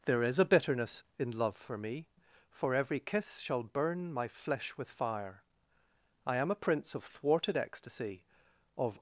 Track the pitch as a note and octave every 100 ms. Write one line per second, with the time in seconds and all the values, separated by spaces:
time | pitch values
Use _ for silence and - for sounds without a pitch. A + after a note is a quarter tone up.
0 | - B2 A#2+ C3+ F#3 F3 - B2 A#2 -
1 | - - B2 A2+ A2+ - - G#2+ G#2+ C#3
2 | D#3+ _ _ - _ - C#3 C3 C3+ C#3+
3 | - G#3 - - - C3 A2+ C#3+ D#3+ F3
4 | F3 C3 A#2+ - - C3+ - - - -
5 | A#2+ G#2+ G2 G2 _ _ _ _ _ _
6 | _ _ - B2 C#3+ D3+ - D3+ - -
7 | - - C#3+ D#3+ - D#3 - - - -
8 | A2 F#2 _ _ _ _ _ - B2 F#2+